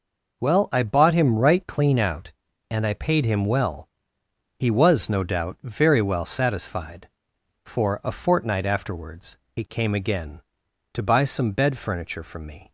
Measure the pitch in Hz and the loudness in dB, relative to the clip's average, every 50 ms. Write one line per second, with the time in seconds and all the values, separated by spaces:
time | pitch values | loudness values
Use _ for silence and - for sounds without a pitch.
0 | _ _ _ _ _ _ _ _ 135 135 165 196 202 - - 127 123 104 - 139 | _ _ _ _ _ _ _ _ 0 2 2 2 2 2 0 -2 0 2 4 4
1 | 151 170 160 170 160 131 113 107 120 147 175 190 _ - - - 147 143 135 120 | 4 6 6 4 4 4 4 4 4 4 4 2 _ -6 -2 0 2 2 4 2
2 | 107 92 78 82 - - _ _ _ _ _ _ _ _ 110 110 107 107 104 _ | 2 0 -2 -6 -10 -18 _ _ _ _ _ _ _ _ -4 -2 -2 -2 -4 _
3 | - - 160 156 135 113 107 104 101 101 120 135 127 90 73 69 - _ _ _ | -2 0 0 0 2 2 0 2 2 2 2 0 0 -2 -4 -8 -14 _ _ _
4 | _ _ _ _ _ _ _ _ _ _ _ _ 127 120 107 113 151 180 165 117 | _ _ _ _ _ _ _ _ _ _ _ _ 0 0 4 4 6 6 4 4
5 | - - 107 98 95 90 98 87 82 87 - _ - 123 107 - 151 160 151 120 | 2 0 0 -2 0 0 -2 -2 -2 -4 -8 _ -14 -14 -2 2 4 4 4 4
6 | 104 98 95 87 82 - - - 131 123 107 90 - - - 92 82 80 85 92 | 2 0 0 -2 -4 -4 -4 -2 -2 -2 -2 -4 -8 -6 -8 -8 -8 -8 -16 -18
7 | - _ _ _ _ _ _ _ _ _ _ _ _ - - 123 107 98 101 - | -20 _ _ _ _ _ _ _ _ _ _ _ _ -8 -2 0 0 0 0 -2
8 | - 110 - - - 175 175 170 - 113 101 95 92 98 101 98 - - 92 82 | -4 -8 -8 -4 0 2 2 2 2 -2 -2 -2 0 0 -2 -2 -2 -6 -8 -8
9 | 82 80 82 87 - - - _ _ _ _ 113 110 _ - 117 113 107 104 104 | -10 -12 -14 -14 -16 -18 -18 _ _ _ _ -10 -10 _ -4 -2 -2 0 -2 -2
10 | 98 110 101 90 82 76 73 71 _ _ _ _ _ _ _ _ _ _ _ - | -2 -2 -4 -4 -6 -10 -14 -16 _ _ _ _ _ _ _ _ _ _ _ -6
11 | 101 92 113 127 143 139 - - 127 110 98 127 135 147 139 120 - - 92 87 | 0 2 2 2 2 0 0 -2 -2 -2 0 0 0 0 0 -2 -6 -6 -4 -4
12 | 82 - - 85 80 - - 82 78 76 76 78 76 _ | -6 -8 -10 -10 -10 -12 -12 -12 -12 -12 -14 -16 -20 _